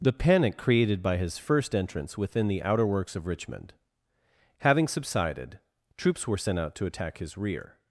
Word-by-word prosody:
The 130 -2 +5
panic 175 +1 +4
created 115 -6 +3
by 90 -2 +1
his 90 -2 -3
first 150 -6 +1
entrance 90 -6 -4
within 105 +2 -1
the 95 -2 -2
outer 110 +3 +3
works 100 -1 -2
of 90 -3 -7
Richmond 85 -2 -8 0.9
having 145 +3 +6
subsided 80 - -3 0.4
troops 180 -6 0
were 105 -3 0
sent 95 0 -1
out 80 -3 -5
to - - -4
attack - - -6
his - - -10
rear. 100 -1 -6
100 Hz, 175 wpm, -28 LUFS, 90-130 Hz, 0.9 s, having